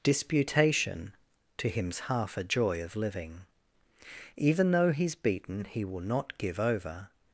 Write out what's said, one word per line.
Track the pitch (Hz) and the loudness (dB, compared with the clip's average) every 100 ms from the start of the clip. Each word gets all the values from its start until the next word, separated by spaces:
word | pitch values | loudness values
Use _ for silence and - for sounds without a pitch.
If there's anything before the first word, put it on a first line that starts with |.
Disputation | - 143 - 151 139 151 156 151 - 87 92 - _ _ _ - | 2 0 2 0 2 4 4 2 -2 -6 -12 -16 _ _ _ -4
to | - | -4
him's | 117 90 - | -2 -4 -6
half | - 123 104 - | -4 -2 -2 -6
a | |
joy | 92 123 110 85 | -2 0 2 0
of | 85 | -4
living; | 107 107 92 80 85 92 _ _ _ _ _ - - - - | -4 -4 -4 -10 -14 -20 _ _ _ _ _ -20 -18 -18 2
Even | 147 165 185 | 4 6 4
though | 175 175 | 6 4
he's | 147 175 - | 4 0 2
beaten, | 117 92 - 98 98 | 0 0 -4 -6 -4
he | 117 | -4
will | 98 92 | -4 -4
not | 92 127 - - | -2 -2 -2 -4
give | 95 87 | -4 0
over. | 113 110 85 87 95 _ _ | 0 0 -4 -10 -14 _ _